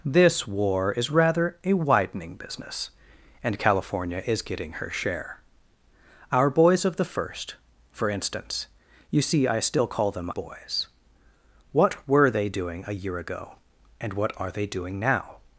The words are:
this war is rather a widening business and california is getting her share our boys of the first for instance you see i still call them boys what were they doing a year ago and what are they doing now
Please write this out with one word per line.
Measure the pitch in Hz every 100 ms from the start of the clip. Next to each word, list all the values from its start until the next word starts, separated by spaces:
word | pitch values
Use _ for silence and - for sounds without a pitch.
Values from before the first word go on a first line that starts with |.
this | 143 156 175 - -
war | 98 101 95 95
is | 117 120
rather | 156 165 165 170 -
a | 185
widening | 196 147 113 95 95 82 -
business | - - - - - _ - - - -
and | 123 101
california | 110 95 - 95 87 87 -
is | 110
getting | - 92 80
her | - 92
share | - 101 85 - - _ _ _ _ _ _ _ - -
our | 127 143
boys | 147 165 185 190
of | 165
the |
first | 175 - 85 - - - _ _ _
for | - 107
instance | 101 - 104 - - - _ _ _ _
you | 147
see | - 160 127
i | 113
still | - 143 117
call | - 104
them | 92 87
boys | - 78 - - - - _ _ _ _ _ _ _ _
what | 139 190 - -
were | 143 139
they | 113 104
doing | 95 87 85 101
a |
year | 101 95 90
ago | 85 87 85 - _ _ _ _
and | 110
what | 98 104 -
are | 95
they | 98 101
doing | 95 90 98
now | 117 120 - - _